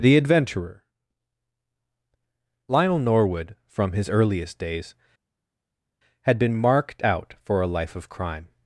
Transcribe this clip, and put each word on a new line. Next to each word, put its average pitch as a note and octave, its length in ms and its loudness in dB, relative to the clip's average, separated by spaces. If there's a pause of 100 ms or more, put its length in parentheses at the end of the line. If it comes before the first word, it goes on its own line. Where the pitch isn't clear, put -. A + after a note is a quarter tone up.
THE C3 160 6
ADVENTURER C#3 640 0 (1800)
Lionel E3+ 300 2
Norwood, G#2 580 0 (120)
from G2 240 -2
his G2 180 -4
earliest G2+ 480 0
days, E2 380 -8 (1300)
had B2 160 0
been A#2 180 0
marked B2 460 0
out F#2 400 -2
for G2 180 -2
a F#2 60 0
life E2+ 300 -6
of E2 120 -14
crime. E2 380 -10 (180)